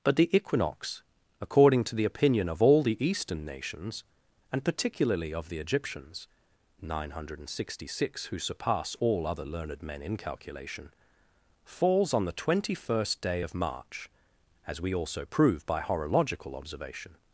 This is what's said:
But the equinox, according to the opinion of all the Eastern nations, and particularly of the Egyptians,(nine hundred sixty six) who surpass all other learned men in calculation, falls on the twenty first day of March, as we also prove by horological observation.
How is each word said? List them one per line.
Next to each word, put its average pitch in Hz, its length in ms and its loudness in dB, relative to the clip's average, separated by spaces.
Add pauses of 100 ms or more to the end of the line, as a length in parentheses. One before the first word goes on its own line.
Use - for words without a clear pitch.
But 135 120 4
the 165 200 4
equinox, - 680 0 (360)
according 135 460 8
to - 100 -6
the 110 100 2
opinion 107 440 2
of 82 120 -2
all 143 200 8
the 120 220 0
Eastern 95 420 -4
nations, 78 580 -10 (480)
and 135 120 -4
particularly 117 680 0
of 82 180 -6
the 85 100 -6
Egyptians,(nine 78 1500 -8
hundred 73 360 -10
sixty - 440 -8
six) - 340 -6
who - 140 -8
surpass - 600 -4
all 101 280 0
other 85 180 -4
learned 78 380 -8
men 73 180 -8
in 92 160 -6
calculation, 71 720 -10 (760)
falls 185 520 2
on 104 100 4
the 85 120 -6
twenty 190 360 0
first - 480 -2
day 90 220 0
of 82 120 -6
March, 78 560 -6 (560)
as 76 140 -8
we 92 140 -2
also 80 320 -4
prove 110 400 4
by 80 160 -2
horological 82 760 -2
observation. 71 600 -12 (160)